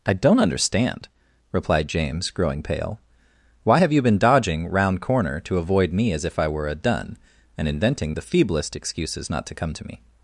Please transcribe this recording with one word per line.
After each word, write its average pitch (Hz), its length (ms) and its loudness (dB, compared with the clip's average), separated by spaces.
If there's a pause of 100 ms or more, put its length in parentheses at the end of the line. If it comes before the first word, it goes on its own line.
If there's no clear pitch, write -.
"I 101 100 2
don't 151 260 4
understand," 95 680 0 (420)
replied 82 360 0
James, 80 440 -4
growing 76 320 -2
pale. 78 360 -6 (640)
"Why 117 160 6
have 170 140 4
you 147 100 4
been 113 160 4
dodging 98 500 2
round 95 340 0
corner 123 400 -2
to 92 160 -2
avoid 90 340 2
me 101 220 0
as 76 100 -4
if 82 160 -4
I 80 80 0
were 76 200 -4
a 76 80 -4
dun, 82 420 -4 (400)
and 78 100 -2
inventing 78 460 0
the 80 80 -4
feeblest 95 540 0
excuses - 540 -8
not 76 180 -4
to - 60 -12
come 78 200 -6
to - 120 -12
me?" - 140 -14 (240)